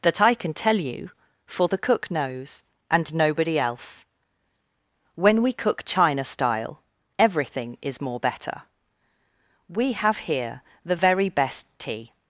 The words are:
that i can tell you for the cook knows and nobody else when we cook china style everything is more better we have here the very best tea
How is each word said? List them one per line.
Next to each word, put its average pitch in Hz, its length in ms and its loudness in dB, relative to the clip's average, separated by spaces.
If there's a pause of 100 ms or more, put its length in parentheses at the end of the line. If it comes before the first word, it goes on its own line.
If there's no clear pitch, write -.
that 170 200 2
i 226 120 6
can 160 200 -4
tell 220 240 2
you 156 340 -6 (340)
for - 220 0
the 190 100 0
cook - 320 0
knows 135 540 -6 (260)
and 160 240 2
nobody 160 460 2
else - 460 -4 (1080)
when 214 260 4
we 247 120 2
cook - 320 -2
china 151 380 2
style 117 580 -2 (360)
everything 143 640 0
is 135 180 -6
more 123 200 -4
better - 420 -4 (1040)
we 240 240 0
have 214 260 0
here 123 440 -4 (220)
the 175 120 0
very 185 360 4
best 135 360 0 (120)
tea 113 340 -8 (180)